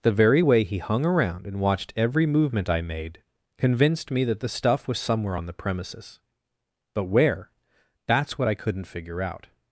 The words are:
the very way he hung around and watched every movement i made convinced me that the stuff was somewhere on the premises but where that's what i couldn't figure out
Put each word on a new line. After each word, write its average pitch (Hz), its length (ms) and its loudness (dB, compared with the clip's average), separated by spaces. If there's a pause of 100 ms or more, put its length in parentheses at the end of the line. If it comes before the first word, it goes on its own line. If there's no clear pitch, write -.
the 117 80 4
very 110 300 6
way 127 240 4
he 95 140 -4
hung 120 280 0
around 117 400 0
and 98 140 -6
watched 98 340 0
every 127 320 0
movement 143 440 0
i 82 100 0
made 82 420 -8 (360)
convinced 131 520 2
me 131 140 0
that 113 160 -2
the 123 80 -6
stuff - 400 0
was 127 100 -4
somewhere 107 380 -2
on 85 120 -6
the 85 80 -10
premises - 640 -8 (760)
but 101 120 -2
where 98 440 2 (560)
that's 131 320 0
what 127 100 0
i 107 60 0
couldn't 95 300 -4
figure 85 380 -8
out 85 260 -8 (240)